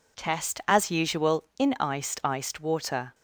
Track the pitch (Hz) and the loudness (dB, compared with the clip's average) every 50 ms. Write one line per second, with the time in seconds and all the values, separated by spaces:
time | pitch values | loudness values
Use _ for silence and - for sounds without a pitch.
0 | _ _ _ - - 170 160 165 - - - - - - 196 214 - - 175 160 | _ _ _ -8 -4 -4 -2 -2 -4 -6 -6 -4 2 4 4 4 4 2 0 0
1 | 160 156 - 160 151 156 160 151 _ _ _ - 269 277 254 - - 151 139 139 | 0 0 0 2 2 2 2 2 _ _ _ 2 2 2 4 2 0 0 0 -4
2 | 139 - - - - 143 135 131 135 - - - 156 156 160 160 - - 143 127 | -4 -6 -6 -2 -2 -2 -2 -2 -4 -8 -8 -6 -2 0 0 0 0 -2 -4 -4
3 | 123 123 _ _ | -4 -6 _ _